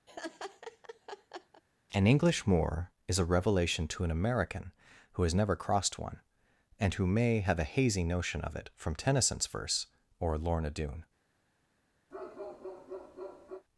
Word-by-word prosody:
An 100 0 +4
English 145 +2 +5
moor 85 -1 +1 0.2
is 90 - +2
a 95 - +3
revelation 90 -2 +2
to 90 - -4
an 85 - -1
American 115 +10 -2 0.4
who 90 - -1
has 85 0 +1
never 100 -2 +2
crossed 100 -2 0
one - - -10 0.6
and 95 -3 +1
who 95 - -1
may 115 +4 +3
have 90 -3 0
a 85 - -2
hazy 115 -10 +2
notion 90 +1 -2
of - - -7
it - - -10
from 80 - -6
Tennyson's 130 +6 +2
verse - - -2 0.3
or 80 -3 -1
"Lorna 80 -1 -2
Doone." 80 +1 -8
90 Hz, 125 wpm, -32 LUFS, 85-105 Hz, 0.6 s, English